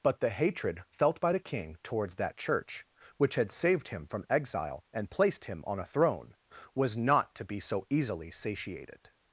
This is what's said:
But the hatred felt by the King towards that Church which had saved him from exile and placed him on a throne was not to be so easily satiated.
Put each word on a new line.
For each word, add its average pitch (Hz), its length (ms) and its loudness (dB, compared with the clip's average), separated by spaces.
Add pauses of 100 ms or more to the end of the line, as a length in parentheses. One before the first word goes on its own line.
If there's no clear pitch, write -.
But 135 160 4
the 117 120 2
hatred 104 580 0
felt - 300 2
by 175 120 4
the 185 100 2
King 85 420 -6
towards 104 320 -2
that - 220 -2
Church - 500 -2 (300)
which 143 180 2
had 113 160 2
saved 175 380 2
him 80 180 -6
from 101 220 -6
exile 92 640 -2
and 107 180 -4
placed - 340 2
him 87 220 -8
on 98 120 -4
a 87 60 -6
throne 113 520 0 (380)
was 123 220 0
not 123 380 2
to 110 100 -10
be 101 140 -6
so 98 300 -2
easily 101 420 0
satiated. - 800 -8 (220)